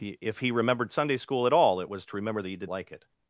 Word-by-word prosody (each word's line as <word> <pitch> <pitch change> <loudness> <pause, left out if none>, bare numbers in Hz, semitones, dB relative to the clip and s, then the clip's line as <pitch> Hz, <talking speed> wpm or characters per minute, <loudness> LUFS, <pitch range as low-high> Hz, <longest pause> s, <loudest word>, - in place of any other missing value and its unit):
If 105 +2 -7
he 125 -1 +1
remembered 120 -1 +1
Sunday 145 -3 +1
school 125 0 -1
at 125 - +4
all, 90 - +6
it 90 - -7
was 95 -2 -9
to - - -13
remember 105 +1 -3
that 95 - -9
he 95 - -7
did 95 0 -11
like 95 0 -7
it. - - -18
110 Hz, 290 wpm, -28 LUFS, 95-125 Hz, -, all